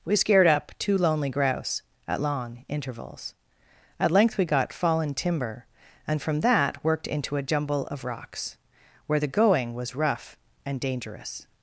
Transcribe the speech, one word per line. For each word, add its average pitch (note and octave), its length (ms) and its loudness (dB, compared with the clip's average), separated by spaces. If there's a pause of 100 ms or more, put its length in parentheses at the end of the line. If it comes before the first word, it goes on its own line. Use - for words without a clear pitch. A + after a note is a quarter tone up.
We F#3+ 120 2
scared G3 320 6
up D3+ 320 2
two G3+ 180 2
lonely D#3 320 2
grouse, C#3 520 -2 (260)
at - 140 -2
long B2 500 -4
intervals. C3+ 640 -8 (680)
At F3 120 2
length G#3+ 260 4
we F#3+ 80 2
got D3 260 0
fallen D#3+ 420 0
timber, C3 520 -4 (420)
and D3+ 140 0
from D3+ 180 0
that E3 440 2
worked D#3+ 220 0
into D3 300 -4
a C#3 80 -2
jumble D3 440 -2
of C#3+ 160 -8
rocks, - 520 -10 (520)
where D3+ 120 2
the C#3+ 80 0
going C3+ 480 2
was B2 200 -6
rough C#3 420 -2 (280)
and C#3 140 -2
dangerous. B2 680 -6 (180)